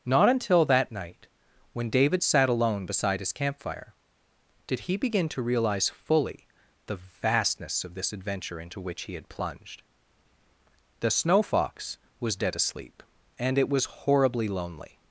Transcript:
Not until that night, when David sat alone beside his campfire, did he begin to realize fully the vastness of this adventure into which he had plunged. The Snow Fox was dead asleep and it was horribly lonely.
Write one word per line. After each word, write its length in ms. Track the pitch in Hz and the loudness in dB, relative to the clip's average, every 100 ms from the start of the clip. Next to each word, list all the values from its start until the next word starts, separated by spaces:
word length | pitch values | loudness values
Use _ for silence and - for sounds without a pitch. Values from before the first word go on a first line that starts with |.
Not 240 | 127 135 208 | 2 4 6
until 360 | 262 - 175 | 4 4 4
that 260 | 143 131 131 | 6 4 2
night, 360 | 107 87 - - _ _ _ _ | -6 -10 -14 -20 _ _ _ _
when 160 | 120 120 | -6 0
David 340 | 127 139 180 | 4 4 2
sat 260 | - 143 131 | 2 4 4
alone 360 | 120 117 101 | 2 2 0
beside 340 | 92 - 104 95 | -2 -2 0 -2
his 120 | 95 | -6
campfire, 640 | - 143 139 - - - _ _ _ _ _ _ _ - | -4 -6 -4 -8 -8 -12 _ _ _ _ _ _ _ -6
did 140 | 131 | -6
he 160 | - 196 | -2 -2
begin 320 | 247 214 165 | 0 0 0
to 120 | - | -2
realize 480 | 120 123 113 101 - | 0 0 0 0 -2
fully 580 | - - 156 104 82 _ _ _ _ - | -6 0 2 2 -6 _ _ _ _ -8
the 120 | 98 92 _ | -8 -8 _
vastness 640 | 110 117 104 - 78 - | 0 2 0 -4 -6 -6
of 100 | 90 | -6
this 180 | 92 - | -4 -4
adventure 480 | 101 95 85 - 85 | -4 -6 -6 -6 -8
into 200 | 85 104 | -8 -8
which 220 | 90 85 | -6 -6
he 100 | - | -8
had 160 | 87 - | -10 -10
plunged. 540 | - 90 71 - - _ _ _ _ _ _ _ _ _ _ _ _ | -6 -6 -6 -16 -20 _ _ _ _ _ _ _ _ _ _ _ _
The 120 | 113 | -2
Snow 300 | - 165 196 | 0 2 2
Fox 560 | 208 101 78 - - - _ _ | 4 0 0 -6 -14 -14 _ _
was 160 | 117 | -6
dead 200 | 95 101 | -2 -4
asleep 480 | - - - 65 - - _ _ - | -2 -4 -4 -14 -18 -20 _ _ -4
and 180 | 123 131 | 0 2
it 120 | 135 | 2
was 160 | 139 | 0
horribly 640 | - - - 139 131 120 107 | -2 -6 2 4 4 2 -2
lonely. 520 | 95 87 80 - _ _ | -2 -4 -8 -14 _ _